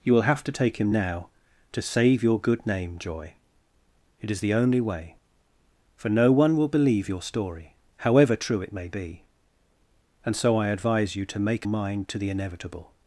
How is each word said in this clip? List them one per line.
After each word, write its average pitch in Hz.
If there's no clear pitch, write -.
You 123
will 117
have 143
to 139
take 123
him 104
now 90
to -
save 120
your 113
good 117
name, 90
Joy. 80
It 107
is 101
the 104
only 123
way, 87
for -
no 117
one 156
will 151
believe 135
your 92
story, 85
however 120
true 107
it -
may 90
be, 87
and 107
so 117
I 107
advise 107
you 98
to -
make 107
mind 101
to -
the 98
inevitable... 92